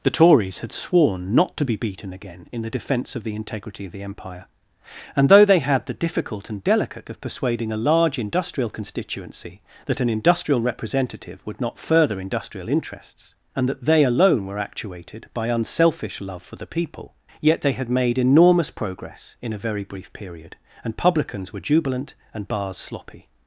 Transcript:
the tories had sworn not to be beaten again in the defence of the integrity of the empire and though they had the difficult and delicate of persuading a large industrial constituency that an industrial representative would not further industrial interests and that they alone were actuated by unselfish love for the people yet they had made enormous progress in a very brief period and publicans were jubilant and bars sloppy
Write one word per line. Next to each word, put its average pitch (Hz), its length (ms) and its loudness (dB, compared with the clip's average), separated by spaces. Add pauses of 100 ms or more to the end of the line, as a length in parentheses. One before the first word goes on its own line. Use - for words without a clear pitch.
the 131 80 0
tories 127 480 4
had 117 120 -8
sworn 101 640 2
not 165 220 2
to 147 80 0
be 113 100 0
beaten 101 360 -6
again 92 400 -14
in 117 120 -6
the 110 80 -6
defence - 440 -4
of 110 80 -6
the 107 120 -4
integrity 107 500 -8
of 90 60 -10
the 95 100 -10
empire 95 460 -10 (680)
and 139 140 4
though 202 160 10
they 190 140 6
had 131 260 0
the 127 80 -6
difficult 135 560 -4
and 104 140 -6
delicate 185 460 -2
of - 120 -10
persuading 120 500 -4
a 110 120 -2
large 160 360 2
industrial 156 520 -2
constituency - 920 -10 (260)
that 123 140 -2
an 123 80 2
industrial 123 520 2
representative 113 840 -4
would 107 160 -10
not 120 180 -4
further 147 420 2
industrial 95 480 -6
interests - 680 -6 (180)
and 127 140 0
that - 160 -6
they 156 180 4
alone 131 440 4
were 101 120 -6
actuated 101 760 -10
by 113 140 -4
unselfish 120 720 0
love 98 220 -8
for - 140 -16
the 98 100 -12
people - 480 -8 (260)
yet 156 200 4
they 143 120 2
had 117 160 -4
made 123 300 2
enormous 160 520 6
progress - 680 -8
in 117 120 -6
a 101 120 -8
very 104 200 -2
brief 92 280 -12
period 85 440 -14 (260)
and 113 140 -6
publicans 151 560 0
were 101 80 -8
jubilant 139 560 -2 (180)
and 104 140 -6
bars 98 300 -4
sloppy - 500 -12 (180)